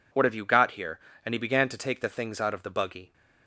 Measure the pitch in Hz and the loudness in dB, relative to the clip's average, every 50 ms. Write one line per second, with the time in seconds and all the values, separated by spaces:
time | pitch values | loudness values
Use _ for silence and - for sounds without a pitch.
0 | _ _ _ 135 131 123 110 110 101 101 120 120 123 - - 104 90 80 80 - | _ _ _ 2 2 4 2 -2 0 4 6 6 6 4 2 -10 -10 -10 -10 -12
1 | - - - - _ 113 117 117 120 113 131 135 135 127 - - - 135 123 - | -16 -20 -20 -12 _ -6 -4 -4 -2 0 2 2 2 2 -2 -8 -6 -6 -4 -4
2 | - 107 - - 117 113 107 - 110 107 104 98 - 101 92 107 98 92 - 90 | -6 -6 -4 -6 -6 -6 -4 -4 -4 -4 -4 -6 -10 -6 -4 -4 -4 -4 -6 -16
3 | 92 _ _ _ _ _ _ _ _ | -18 _ _ _ _ _ _ _ _